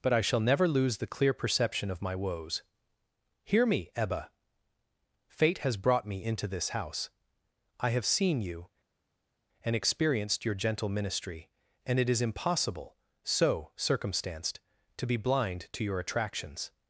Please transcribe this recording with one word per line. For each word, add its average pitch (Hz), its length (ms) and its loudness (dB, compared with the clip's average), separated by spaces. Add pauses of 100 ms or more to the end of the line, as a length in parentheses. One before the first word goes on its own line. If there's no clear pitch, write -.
But 123 120 4
I 113 80 6
shall 117 180 2
never 139 280 4
lose 131 300 2
the 117 100 -4
clear 139 260 2
perception - 580 0
of 87 100 -6
my 95 140 -2
woes. 87 480 -4 (800)
Hear 233 220 4
me, 131 300 0
Ebba! 95 360 -2 (960)
Fate - 320 2
has 120 180 0
brought 123 300 2
me 95 180 -6
into 110 240 -2
this 92 240 -4
house. 87 400 -6 (680)
I 123 100 2
have 120 140 0
seen 175 360 2
you, 85 280 -6 (960)
and 117 120 0
experienced 113 680 0
your 110 100 0
gentle 107 340 0
ministry; 98 600 -4 (360)
and 127 140 2
it 123 100 2
is 117 100 2
impossible, 113 760 -2 (260)
so 104 540 0
circumstanced, 92 840 -4 (380)
to - 100 -4
be 120 100 0
blind 107 560 0
to - 120 -4
your 98 160 0
attractions. 92 720 -6 (180)